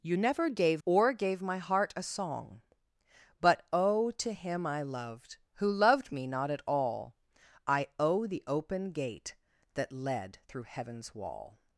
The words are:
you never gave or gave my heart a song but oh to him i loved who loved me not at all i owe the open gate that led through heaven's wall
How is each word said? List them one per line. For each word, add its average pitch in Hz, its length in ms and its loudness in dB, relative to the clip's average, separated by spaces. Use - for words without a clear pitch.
you 170 140 0
never 294 320 2
gave 165 360 2
or 208 280 6
gave 190 280 -2
my 185 180 -4
heart 190 360 0
a 185 80 -6
song 120 580 -8
but 175 320 6
oh 208 400 4
to 226 200 -6
him 175 360 -4
i 147 160 -2
loved 123 560 -8
who 202 140 0
loved 214 400 4
me 131 160 -6
not 131 240 -2
at 143 160 -4
all 123 500 -2
i 139 200 2
owe 180 260 2
the 190 200 -6
open 185 460 -4
gate 131 440 -6
that - 180 -6
led 131 460 -4
through 127 160 -10
heaven's 117 500 -10
wall 90 440 -10